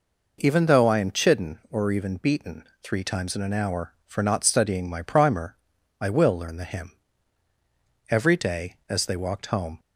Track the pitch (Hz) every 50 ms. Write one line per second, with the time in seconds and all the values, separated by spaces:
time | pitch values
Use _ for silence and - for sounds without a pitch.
0 | _ _ _ _ _ _ _ - - 143 139 170 165 160 147 131 117 117 107 107
1 | 98 95 - - - 190 151 95 90 78 80 - _ _ - 107 104 104 101 101
2 | 95 98 95 90 - 143 147 143 - 95 80 - - _ _ _ - - - 95
3 | 95 - - 95 92 90 - 101 98 98 101 104 104 98 90 87 85 - _ _
4 | _ _ - - 101 104 107 - - - - 127 110 101 95 92 90 90 85 85
5 | 85 - - 156 147 147 113 85 82 85 _ _ _ _ _ _ _ _ _ _
6 | 107 98 104 147 170 127 95 85 85 82 82 82 90 - - 95 85 87 _ _
7 | _ _ _ _ _ _ _ _ _ _ _ _ _ _ _ _ _ _ _ _
8 | _ - 113 113 117 165 175 175 - 98 87 85 85 90 - _ _ _ 104 92
9 | - - 95 87 92 90 98 - - - - 101 90 82 82 - _ _ _